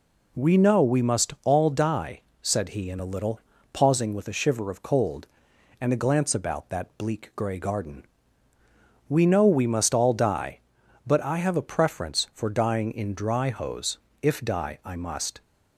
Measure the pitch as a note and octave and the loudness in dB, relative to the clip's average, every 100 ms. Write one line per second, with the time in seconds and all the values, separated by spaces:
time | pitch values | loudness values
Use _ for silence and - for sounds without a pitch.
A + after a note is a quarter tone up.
0 | _ _ _ - D3 F#3 G3 G#3 C3 B2+ | _ _ _ -2 4 6 6 6 4 2
1 | A#2+ A#2 - - - D3 D#3 C#3 D#3 C#3 | 2 0 -2 -4 2 2 2 2 0 -2
2 | D#2+ - _ _ - A#2+ F2 G#2+ F#2 F2+ | -6 -14 _ _ -2 -2 -2 -6 -8 -8
3 | F#2 F#2+ G#2+ A2+ _ _ _ - C3+ B2+ | -6 -4 -4 -6 _ _ _ 2 4 4
4 | A2+ G2+ G#2 G2+ D3+ A#2+ G2 F#2 - C#3 | -2 -4 -8 -2 -2 0 -6 -8 -2 0
5 | F#2+ C#2+ - _ _ _ _ _ B2 B2 | 0 -4 -16 _ _ _ _ _ -2 0
6 | A#2+ D3 C#3 G2+ F2 D2 - F2+ - _ | 2 0 0 -2 -2 -6 -6 -8 -8 _
7 | G#2+ A2 - - G#2 F#2 G2 G#2 D#2 C#2 | -6 -6 -10 -8 -6 -4 -4 -4 -6 -14
8 | - _ _ _ _ _ _ _ _ _ | -20 _ _ _ _ _ _ _ _ _
9 | _ D3 E3+ F#3+ G#3 D3 A#2 A2+ - A#2+ | _ 4 6 6 6 4 2 0 2 4
10 | B2 A#2 A2+ E2 C2+ - _ _ _ _ | 2 2 0 0 -6 -12 _ _ _ _
11 | A#2+ D3+ C3+ E3 F3+ E3+ - - D#3+ - | 0 0 0 -2 -2 -2 -2 0 0 0
12 | D#2+ - - - A2 G#2 A2+ A2+ A2 A2+ | -6 -4 -6 -6 -4 0 0 0 -2 -4
13 | G2+ F#2+ G#2 A#2+ C3 A2 D2 A#1+ - - | -6 -4 -2 -2 -2 -4 -8 -6 -8 -10
14 | _ _ D3 - A#2 F#2 D2+ D2+ - F2 | _ _ -2 0 -4 -4 -4 -8 -10 -8
15 | F2 D2 - - _ _ _ | -8 -6 -8 -10 _ _ _